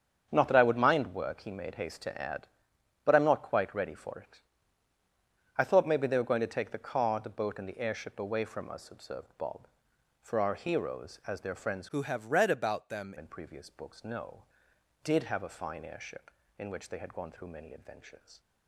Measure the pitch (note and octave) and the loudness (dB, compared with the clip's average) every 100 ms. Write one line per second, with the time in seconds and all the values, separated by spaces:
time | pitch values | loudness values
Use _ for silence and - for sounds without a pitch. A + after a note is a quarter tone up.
0 | _ _ _ D3+ C3 C3+ A#2+ A#2+ B2+ E3 | _ _ _ 4 8 8 8 8 6 6
1 | G#2 F#2 C#2+ - A2+ G2 E2+ - E2+ - | 2 -2 -4 -4 -8 -8 -8 -6 -6 -6
2 | - - C#2 C#2 - _ _ _ _ _ | -10 -6 -6 -6 -10 _ _ _ _ _
3 | - D3 D3+ C#3+ - A2+ F#2+ G#2 E2+ D#2 | 6 6 6 2 2 0 0 -2 -4 -6
4 | - - - - _ _ _ _ _ _ | -10 -12 -16 -20 _ _ _ _ _ _
5 | _ _ _ _ _ - C3 F#3+ D3+ D3+ | _ _ _ _ _ -2 6 6 6 2
6 | C3+ B2+ A#2 A#2 A2+ - G#2 A2 - C#3 | 4 0 2 0 0 -2 -6 -8 -4 0
7 | A#2 G#2+ A2 G2+ G#2+ G2 F#2+ - A#2 G#2+ | 2 0 -4 -4 -4 -4 -10 -6 -4 -4
8 | - - G2+ A2 G#2+ - - - - - | -8 -8 -4 -2 -2 -6 -8 -12 -14 -20
9 | - C2+ - - C#2+ - - _ _ _ | -10 -10 -10 -8 -8 -8 -16 _ _ _
10 | _ _ - A2+ G2+ G2 E3+ E3 D2+ B1+ | _ _ -2 2 2 0 0 0 0 -6
11 | B1 - - G2 F#2+ F2 A2 F#2+ - D3 | -10 -12 -8 -6 -6 -4 -4 -4 -4 -6
12 | C#3 B2 A2 D#3+ G#3+ C#3 A2 G#2+ _ G#2+ | -4 -6 0 2 4 2 0 -2 _ -8
13 | G2 D#2+ D#2+ - D#2 D2 - - D#2 - | -8 -12 -12 -12 -12 -14 -16 -14 -16 -12
14 | G#2+ A#2 C2+ - _ _ _ _ _ _ | -8 -8 -8 -14 _ _ _ _ _ _
15 | - D#3 C3 G2+ F2 - E2 E2 D#2+ - | 0 0 2 -4 -4 -6 -6 -6 -10 -12
16 | - - - _ _ - G#2 F2+ - F2 | -12 -14 -18 _ _ -10 -8 -8 -8 -10
17 | F#2 F#2+ E2+ - F2 D#2+ D#2+ C#2 - C#2 | -8 -8 -10 -10 -12 -12 -14 -16 -16 -18
18 | - - _ - _ _ | -20 -20 _ -20 _ _